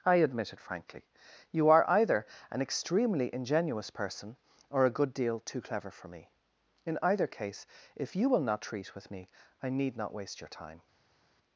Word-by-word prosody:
I 180 0 +6
admit 130 - +2
it - - -17
frankly. - - -11 0.5
You 155 -1 +4
are 160 +1 +9
either 180 - +4 0.2
an 130 - -3
extremely 175 - +1
ingenuous 130 - -1
person, 105 +2 -7 0.4
or 135 -2 +4
a 130 -2 +3
good 145 -3 +1
deal 120 -4 -1
too 115 - -7
clever - - -7
for - - -17
me. - - -17 0.6
In 160 -1 -2
either 190 +2 +3
case, 100 -2 -9 0.3
if - - -7
you 220 +8 +3
will 260 - +5
not 110 -7 -1
treat 100 -4 -8
with 100 0 -15
me, 95 -2 -11 0.3
I 130 - -4
need 135 0 -1
not 105 -2 -6
waste 100 -2 -9
your - - -14
time." 80 +2 -14
130 Hz, 180 wpm, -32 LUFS, 105-160 Hz, 0.6 s, are